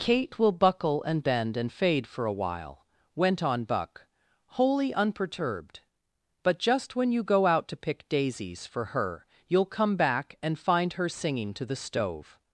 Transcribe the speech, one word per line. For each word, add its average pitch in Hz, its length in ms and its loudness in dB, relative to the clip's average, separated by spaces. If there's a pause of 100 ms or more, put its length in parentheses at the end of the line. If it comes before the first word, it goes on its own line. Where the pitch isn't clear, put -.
"Kate - 380 0
will 220 120 6
buckle 175 520 2
and 160 180 -2
bend 117 340 0
and 120 160 -2
fade 156 360 0
for - 180 -6
a 107 80 0
while," 87 540 -6 (280)
went 185 260 0
on 123 240 0
Buck, 98 400 -4 (500)
wholly 269 380 2
unperturbed, 175 880 -4 (640)
"but 175 160 2
just 247 380 0
when 247 160 0
you 233 100 0
go 196 240 4
out 165 220 4
to - 160 -12
pick - 240 -6
daisies 123 580 -2
for 120 300 -8
her 95 300 -4 (220)
you'll 185 180 2
come 208 320 0
back 139 440 0
and 160 160 -2
find 175 360 0
her 175 160 -2
singing 123 420 -4
to 120 140 -8
the 113 100 -4
stove. 90 640 -6 (140)